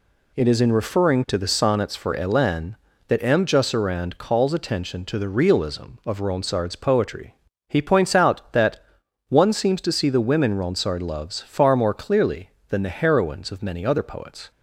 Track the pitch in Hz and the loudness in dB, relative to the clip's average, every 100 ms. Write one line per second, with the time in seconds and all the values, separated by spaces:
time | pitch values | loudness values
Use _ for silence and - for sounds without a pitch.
0 | _ _ _ - 120 117 120 113 - 180 | _ _ _ 0 2 4 4 2 2 2
1 | 175 131 123 98 95 - 110 104 101 - | 4 2 0 -2 -2 0 2 2 -2 -4
2 | 92 67 90 123 120 82 85 110 _ _ | -6 -4 0 0 0 -2 -6 -12 _ _
3 | _ 117 120 156 190 143 127 120 101 90 | _ -2 2 2 2 2 2 -2 -2 -2
4 | 87 - - 117 135 165 - 95 87 90 | -6 -8 -2 0 2 -2 -4 -6 -4 -10
5 | 92 110 98 101 185 139 76 71 - 120 | -6 -6 -2 0 2 2 0 -8 -16 -10
6 | - 101 101 92 - 92 87 - - 127 | -8 -4 -2 -4 -2 -4 -4 -4 2 2
7 | 104 - - _ _ _ _ 147 - 190 | 0 -6 -16 _ _ _ _ -2 2 2
8 | 185 185 160 - - 120 110 - _ _ | 4 4 4 2 -2 2 2 0 _ _
9 | _ _ _ 131 202 214 196 185 - 156 | _ _ _ 4 4 2 0 0 -2 -2
10 | 147 131 110 156 127 98 90 90 104 87 | 0 2 2 2 2 0 -4 -4 -4 -4
11 | 87 76 78 - - - 139 131 107 - | -4 -6 -8 -12 -10 2 4 4 2 -2
12 | - 208 135 82 92 _ _ 101 95 - | -2 0 0 -4 -12 _ _ -4 -4 -2
13 | 160 147 85 69 - 95 101 87 101 147 | 2 2 0 -6 -12 -8 -8 -4 -2 -2
14 | - - - - - _ | -4 -12 -14 -18 -20 _